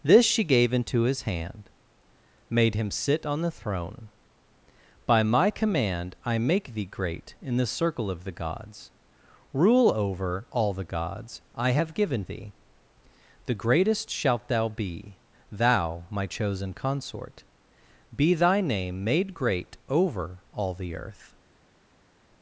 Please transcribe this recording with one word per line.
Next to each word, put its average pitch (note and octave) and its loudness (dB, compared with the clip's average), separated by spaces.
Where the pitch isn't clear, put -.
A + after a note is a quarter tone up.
This G#3+ 8
she - 0
gave A#2+ 4
into B2 0
his B2+ 0
hand, F2 -6
made A#2 2
him G#2+ -2
sit - -2
on D3 -2
the E3+ -2
throne: F#2+ -6
By A2+ 4
my B2+ 4
command G2+ 0
I A#2 0
make C#3+ 0
thee G#2+ -2
great - -6
in C3 -2
the B2 2
circle D#3 -2
of F2+ -4
the F#2+ -6
gods; - -8
Rule A3 6
over F#2+ -2
all G#2+ 0
the F#2 -4
gods F2+ -6
I B2 -2
have D#3+ 0
given D3+ 0
thee, G2 -10
The B2 -2
greatest E3+ 2
shalt - 0
thou A2+ 0
be, G2+ -6
thou F#2+ 2
my G2+ -2
chosen G2 -4
consort; - -6
Be D#3+ 4
thy F3+ 4
name F#2+ -2
made F3 0
great G2+ -2
over A2 -2
all F#2+ -2
the F2 -6
earth. - -12